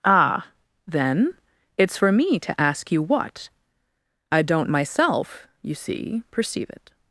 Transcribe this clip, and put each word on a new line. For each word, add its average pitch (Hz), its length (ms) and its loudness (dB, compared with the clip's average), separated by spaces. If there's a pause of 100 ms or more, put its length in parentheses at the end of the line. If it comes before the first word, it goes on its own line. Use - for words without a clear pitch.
"Ah, 185 440 4 (400)
then, 160 480 0 (420)
it's 190 200 2
for 196 160 2
me 254 280 2
to - 200 -6
ask 147 320 0
you 160 120 0
what. - 460 -4 (800)
I 160 120 4
don't 160 260 0
myself, 147 800 -2 (160)
you - 120 -6
see, - 560 -8
perceive - 380 -6
it." - 220 -20 (200)